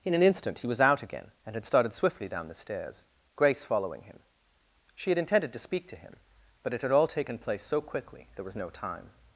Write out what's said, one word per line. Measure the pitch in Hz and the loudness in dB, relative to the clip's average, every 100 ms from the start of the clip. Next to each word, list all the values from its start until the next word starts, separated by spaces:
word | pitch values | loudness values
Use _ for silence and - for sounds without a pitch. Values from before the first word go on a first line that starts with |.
In | 190 | 2
an | 170 | 6
instant | 185 185 107 - | 6 6 -4 -4
he | 120 | -4
was | 113 | 4
out | 135 143 | 4 4
again | 107 - - _ | -2 -12 -14 _
and | - | -10
had | 110 | -10
started | - 135 113 | 2 4 4
swiftly | - 185 - 95 | 0 -2 -2 -8
down | 92 80 | -8 -8
the | |
stairs, | 85 - 98 78 - - _ _ | -14 -8 -8 -8 -12 -20 _ _
Grace | - 147 131 | 4 4 4
following | - 107 95 73 | 0 -2 -2 -8
him. | 98 - _ _ _ _ _ _ _ | -16 -20 _ _ _ _ _ _ _
She | - - | -8 -2
had | 175 | 0
intended | 165 208 147 | 2 0 0
to | 117 | -10
speak | - 180 - | -6 -6 -6
to | |
him, | - - - _ _ _ _ | -18 -18 -20 _ _ _ _
but | 127 | -6
it | 117 | -4
had | 131 | 2
all | 135 160 | 4 4
taken | 156 131 117 | 0 -6 -6
place | - 104 | -6 -6
so | - 151 | -2 -4
quickly | 151 139 - - - | -2 -8 -8 -20 -16
there | - | -12
was | 95 | -10
no | 101 87 | -8 -10
time. | - 98 85 92 - _ | -8 -8 -8 -14 -20 _